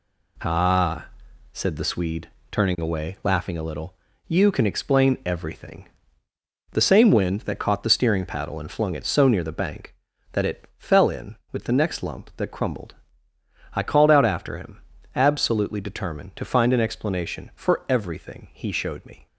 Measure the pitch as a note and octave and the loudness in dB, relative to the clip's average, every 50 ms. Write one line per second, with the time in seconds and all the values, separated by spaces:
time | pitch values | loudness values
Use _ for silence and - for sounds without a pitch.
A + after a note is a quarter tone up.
0 | _ _ _ _ _ _ _ - - - E2+ E2+ F2+ F2+ F#2 F#2 F2+ E2 E2 E2+ | _ _ _ _ _ _ _ -6 -4 -2 0 2 2 4 4 4 2 2 0 -4
1 | - - - - - - - - - - _ - - F#2 D#2 D2 D#2 - - F2 | -10 -16 -20 -20 -20 -20 -20 -20 -20 -18 _ -4 -4 -4 -2 -2 -6 -4 -4 -2
2 | F2 D#2+ D#2+ E2 D#2+ - _ _ _ _ - - G2+ F#2+ F2+ E2+ E2 D#2+ E2 D#2 | -2 -2 -2 -4 -6 -10 _ _ _ _ -2 0 0 0 0 -2 -2 -2 -2 -4
3 | D#2 D#2+ - _ - G2+ F#2+ F2 - - F2 E2 D#2 D#2+ D#2 D#2 D#2+ D#2 - _ | -4 -6 -8 _ -2 0 0 0 -2 -4 -6 -4 -4 -6 -6 -6 -8 -10 -12 _
4 | _ _ _ _ _ - D#3+ F3+ G3+ G#3 - - A#2 G2+ - - - - C#3 C3+ | _ _ _ _ _ -2 2 4 4 4 4 2 0 0 0 -4 -2 2 4 4
5 | C3+ C3+ C3 - - F2+ F2 E2+ F2 D#2 - - - - - - F#2 - _ _ | 4 4 2 0 -2 -4 -4 -4 -4 -8 -8 -10 -14 -16 -16 -16 -18 -20 _ _
6 | _ _ _ _ _ _ _ _ _ _ _ _ _ _ - A2 - - F#3+ G#3 | _ _ _ _ _ _ _ _ _ _ _ _ _ _ -2 0 2 6 6 8
7 | B3+ A3 C#3 G#2+ F#2+ F2+ F#2+ G#2+ - - G2 - - G#2+ G#2 - - A2+ - - | 8 8 6 6 4 2 0 -2 -2 -6 -6 -2 0 -2 -2 0 2 0 2 2
8 | B2+ A#2 G#2 F#2+ F#2+ - - D2 D2+ - - D#2 D2+ - - - G#2+ F#2 E2+ D2+ | 2 2 2 2 -2 -4 -6 -6 -6 -6 -6 -8 -8 -8 -4 -2 -2 -2 -2 -4
9 | - - - D3+ C#3 C3+ A2+ F#2 E2 D#2+ D#2 - F#2+ D2+ - - - - _ _ | -6 -2 2 4 6 6 4 2 0 -2 -4 -4 -4 -4 -6 -10 -16 -20 _ _
10 | _ _ _ _ _ _ - G#2+ F#2+ F#2 - - - _ _ _ - - F#3+ G3 | _ _ _ _ _ _ -2 -2 -2 -2 -4 -6 -14 _ _ _ -2 2 4 4
11 | D#3+ G2+ D#2 C2 A1 - - - _ _ - G#2 - - B2 C3+ D#3 E3 - - | 4 2 0 -4 -8 -12 -14 -18 _ _ -8 -6 -2 0 2 2 2 0 -2 -6
12 | - E2 C2+ - - - - - G#2 - - - A#2+ F#2 D#2 - - - - - | -6 -6 -6 -8 -14 -16 -6 -6 -6 -6 -2 -4 -4 -4 -2 -6 -10 -16 -18 -20
13 | _ _ _ _ _ _ _ _ _ _ _ _ - - - G#2 G2 - - D3 | _ _ _ _ _ _ _ _ _ _ _ _ -20 -8 -6 -6 -4 0 4 4
14 | D3+ D3+ D3+ C#3+ C3 G#2 F2 E2+ - - E2 E2+ - - G2+ - - - - - | 4 6 6 4 4 2 0 -4 -6 -8 -10 -10 -10 -14 -16 -20 -20 -20 -20 -20
15 | - - - C#3 C3 D3 D3+ C#3+ - - A#2 G#2+ G#2 - A2 G#2 G2 G2+ - - | -20 -10 -2 2 2 2 2 0 -2 0 0 0 0 -2 -2 -6 -6 -6 -8 -6
16 | - F2 D#2 D2+ D2 C#2+ - - - - - B2+ A#2 B2 B2+ A#2+ A2+ G#2 - - | -6 -6 -6 -8 -10 -12 -10 -10 -8 0 2 2 4 4 4 2 2 0 -2 -6
17 | - G#2 F#2+ F2+ E2+ - - - - - - - - - F3 - - - C3 A#2+ | -4 -2 -2 -2 -4 -4 -8 -12 -12 -16 -18 -4 0 0 0 0 0 -2 0 0
18 | G#2 F2+ D#2+ - - - - F#2+ G2+ - - - - G#2+ F2+ - - F2 D2 - | 0 -4 -8 -8 -10 -14 -14 -14 -16 -20 -14 -6 -6 -4 -4 -4 -4 -6 -8 -8
19 | - - - - - _ _ | -12 -18 -20 -20 -20 _ _